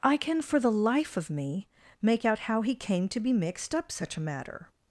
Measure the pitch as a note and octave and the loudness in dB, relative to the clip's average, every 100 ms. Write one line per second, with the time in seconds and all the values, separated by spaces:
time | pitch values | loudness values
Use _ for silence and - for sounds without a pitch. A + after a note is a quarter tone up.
0 | C4+ D4 - D#4+ - D4 A#3 G#3+ A3 C4+ | 4 4 2 -2 2 2 4 4 2 2
1 | D#4 - D#3+ D3 C#3 E3+ - _ - _ | 0 -4 -4 -4 -4 -6 -8 _ -20 _
2 | G#3 A#3 A3+ G#3+ - A3+ A3 B3+ - F3+ | 2 4 2 0 0 0 0 -4 -2 0
3 | F#3 A#3+ A#3 A#3+ E3 - - D#4 E4 - | 0 -2 0 2 0 -4 -4 -4 -4 -8
4 | F3 - D#3 C#3 - - E3+ _ _ | -6 -4 -4 -6 -8 -14 -16 _ _